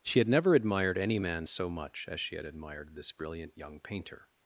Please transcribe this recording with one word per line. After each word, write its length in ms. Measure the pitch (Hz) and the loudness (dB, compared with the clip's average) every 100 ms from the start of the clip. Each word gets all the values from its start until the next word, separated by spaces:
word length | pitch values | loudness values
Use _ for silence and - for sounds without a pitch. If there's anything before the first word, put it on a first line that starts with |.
She 160 | - 127 | 4 4
had 80 | 113 | 6
never 280 | 139 180 | 6 6
admired 420 | 151 107 98 95 92 | 6 6 2 2 2
any 220 | 98 110 | 2 2
man 300 | 90 82 | 0 -2
so 240 | 80 - 90 | -2 -2 -2
much 380 | 85 73 - - | -4 -8 -10 -8
as 120 | 80 | -6
she 160 | - 80 | -6 -8
had 80 | |
admired 500 | 78 78 78 73 76 | -10 -10 -12 -12 -14
this 180 | 76 71 | -8 -8
brilliant 440 | - 78 82 78 - | -6 -8 -8 -10 -12
young 240 | 76 76 | -14 -14
painter. 480 | - 101 90 - _ _ | -8 -8 -8 -16 _ _